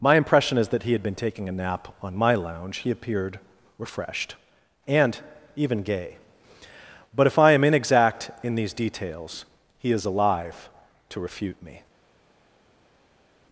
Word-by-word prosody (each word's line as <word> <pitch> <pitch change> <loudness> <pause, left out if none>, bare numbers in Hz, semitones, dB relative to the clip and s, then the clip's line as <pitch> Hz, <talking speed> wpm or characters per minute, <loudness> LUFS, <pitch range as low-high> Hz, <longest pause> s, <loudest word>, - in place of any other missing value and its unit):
My 145 +2 +8
impression 145 -4 +4
is 115 -3 +2
that 120 - -2
he 120 - 0
had 110 -4 -1
been 105 -3 -4
taking 105 -3 -5
a - - -6
nap 90 -1 -5
on 95 -2 -9
my 115 +3 +4
lounge; 90 -2 -5
he 125 - -4
appeared 100 -5 -4 0.4
refreshed - - -7 0.5
and 140 -4 +3 0.4
even 135 -8 -1
gay; 100 -3 -5 1.0
but 140 0 +6
if 140 - -2
I 155 0 +10
am 145 -2 +6
inexact 120 -6 +4
in 120 -1 -3
these 110 -4 -3
details 90 -8 -7 0.3
he 125 - -2
is 110 -4 0
alive 95 -5 -1 0.4
to - - -9
refute 90 +1 -8
me. - - -20
110 Hz, 145 wpm, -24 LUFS, 95-125 Hz, 1.0 s, I